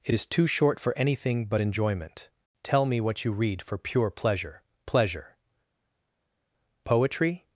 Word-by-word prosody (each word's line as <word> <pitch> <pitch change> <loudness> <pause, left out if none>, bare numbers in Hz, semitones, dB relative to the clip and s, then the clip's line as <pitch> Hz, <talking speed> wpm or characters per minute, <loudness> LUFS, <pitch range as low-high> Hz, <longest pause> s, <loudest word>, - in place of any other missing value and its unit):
It 125 - +1
is 110 - +3
too 170 -1 +2
short 145 -2 +3
for 120 - -2
anything 130 -3 0
but 110 0 0
enjoyment. 105 -5 -3 0.3
Tell 140 0 +3
me 120 -3 0
what 110 +1 -2
you 115 - +1
read 105 -3 -2
for 105 - -7
pure 115 -1 0
pleasure 100 -1 -3 0.2
pleasure. - - 0 1.5
Poetry? 150 +9 +1
115 Hz, 145 wpm, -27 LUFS, 105-135 Hz, 1.5 s, is